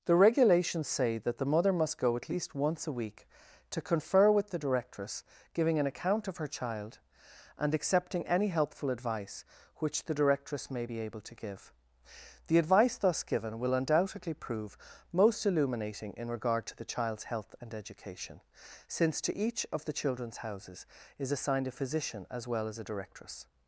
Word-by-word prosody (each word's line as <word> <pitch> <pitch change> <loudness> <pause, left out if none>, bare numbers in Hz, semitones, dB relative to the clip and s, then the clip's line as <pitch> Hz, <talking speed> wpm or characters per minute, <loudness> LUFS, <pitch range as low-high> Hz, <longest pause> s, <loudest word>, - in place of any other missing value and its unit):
The 170 - +6
regulations 180 - +6
say 115 -4 +1
that 120 +2 -2
the 135 - -1
mother 165 +7 +4
must 160 -4 0
go 120 -2 +3
at - - -9
least 175 -3 -4
once 150 +4 -1
a - - -1
week, 115 -5 -7 0.4
to - - -3
confer 190 +5 +5
with 205 -1 +3
the 180 - -3
directress, 125 -8 -3 0.3
giving 165 -1 +2
an 145 - +2
account 185 - 0
of 190 - -5
her 155 - -3
child, 115 -5 -6 0.6
and 150 +1 +1
accepting 180 +2 +1
any 185 +4 +3
helpful 155 -5 -1
advice 115 -5 -4 0.3
which 155 -1 -2
the 155 - -2
directress 140 -1 +1
may 120 -2 -3
be 120 -1 -7
able 110 0 -6
to 110 - -13
give. 105 - -11 0.7
The 165 - +5
advice 190 +9 +6
thus 185 -6 +2
given 110 0 -3
will 125 +2 +1
undoubtedly 165 +7 +1
prove 110 -8 -7 0.3
most 205 +6 +5
illuminating 120 - 0
in 120 0 -6
regard 115 -1 -1
to - - -8
the 115 - -9
child's 115 -3 -3
health 110 -4 -6
and 115 -2 -11
education, 100 -4 -10 0.5
since 160 -2 +1
to - - 0
each 225 +3 -1
of 150 - -2
the 150 - -4
"Children's 125 -6 -3
Houses" 100 -4 -9 0.3
is 140 0 -2
assigned 135 -1 0
a 130 - -5
physician 135 - -3
as 125 -1 -7
well 110 -2 -2
as 110 +1 -9
a 110 - -8
directress. 100 -3 -9
135 Hz, 175 wpm, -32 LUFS, 115-170 Hz, 0.7 s, The